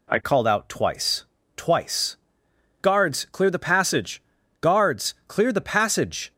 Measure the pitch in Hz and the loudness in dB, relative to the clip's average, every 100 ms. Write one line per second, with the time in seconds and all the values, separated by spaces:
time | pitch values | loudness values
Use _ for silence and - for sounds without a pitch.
0 | _ 117 - 139 113 104 - - 101 71 | _ -4 2 2 4 0 -2 -2 -2 0
1 | - - - _ _ - - 156 - - | -4 -4 -8 _ _ -10 0 0 0 -6
2 | - - _ _ _ _ _ _ - 196 | -6 -8 _ _ _ _ _ _ 2 2
3 | 180 131 - - 190 175 - 185 185 143 | 0 -2 -10 0 0 0 0 0 2 -2
4 | 87 - _ _ _ _ 160 202 196 107 | -4 -14 _ _ _ _ 2 4 2 0
5 | - - _ - 240 190 - 202 214 202 | -6 -10 _ 0 0 0 0 0 0 0
6 | 104 - - | -2 -4 -12